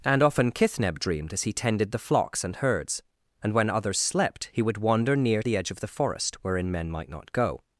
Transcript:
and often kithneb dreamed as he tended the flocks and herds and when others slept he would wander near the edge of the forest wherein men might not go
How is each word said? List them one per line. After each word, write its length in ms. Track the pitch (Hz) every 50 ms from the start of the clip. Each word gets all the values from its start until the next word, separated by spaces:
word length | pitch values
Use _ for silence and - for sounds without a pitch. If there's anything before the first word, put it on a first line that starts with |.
| -
and 200 | 131 139 135 147
often 280 | 147 - - 127 120
kithneb 480 | - - 220 220 - - 113 92 80 -
dreamed 340 | - 95 85 76 76 82 101
as 100 | 95 -
he 100 | 113 104
tended 380 | - - 120 110 101 104 98
the 80 | - 113
flocks 440 | - - 151 120 - - - - -
and 140 | 90 90
herds 460 | - - 131 113 80 73 - - - _ _ _ _ _ _ _ _ -
and 100 | 107 107
when 160 | 113 110 110
others 300 | 95 110 101 104 95 -
slept 500 | - - - 180 185 - - - - -
he 100 | _ -
would 160 | 110 113 107
wander 380 | 104 107 110 113 110 117 131 139
near 280 | 139 131 117 110 107 110
the 140 | 123 110
edge 140 | 98 90 -
of 100 | 95 -
the 60 | -
forest 500 | 104 - - 143 120 - - - - - - -
wherein 280 | 95 92 92 90 90
men 180 | 90 85 82 82
might 200 | 80 80 78 -
not 240 | - 76 - - -
go 280 | 123 120 95 65 - _ _ _